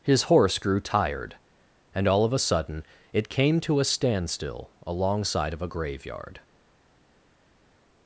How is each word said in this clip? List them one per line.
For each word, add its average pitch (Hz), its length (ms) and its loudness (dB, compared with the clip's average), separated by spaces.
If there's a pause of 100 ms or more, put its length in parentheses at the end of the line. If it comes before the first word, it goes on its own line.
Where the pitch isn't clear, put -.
His 135 200 4
horse 123 340 4
grew 98 220 0
tired, 73 560 -2 (580)
and 98 140 0
all 101 180 4
of 117 80 0
a 135 60 0
sudden 80 440 -2 (300)
it 110 160 0
came 151 320 2
to 147 180 0
a 135 60 2
standstill 80 840 -2 (140)
alongside 92 680 -2
of 80 80 -8
a 90 60 -6
graveyard. 69 760 -8 (1700)